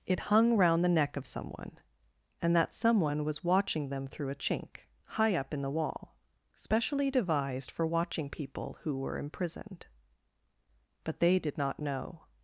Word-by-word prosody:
It 185 -1 0
hung 225 +2 +6
round 170 -3 +5
the 180 - +4
neck 155 -4 +2
of 140 -1 -5
someone, - - -4 0.6
and 170 0 +3
that 165 - +3
someone 175 -11 +3
was 150 0 -3
watching 175 -5 +2
them 135 0 -4
through 135 0 -6
a 140 - -4
chink, - - -4 0.2
high 220 -3 +1
up 135 -2 -3
in 140 -1 -2
the 135 - -2
wall, 155 +1 -4 0.4
specially 275 +6 0
devised 145 - 0
for 165 - -1
watching 165 -3 -1
people 140 -2 -7
who 145 -4 -2
were 135 - -4
imprisoned. 175 +5 -6 1.2
But - - -5
they 180 +2 +5
did 150 -5 -4
not 140 -2 -2
know. 150 +3 -5
160 Hz, 165 wpm, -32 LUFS, 140-185 Hz, 1.2 s, hung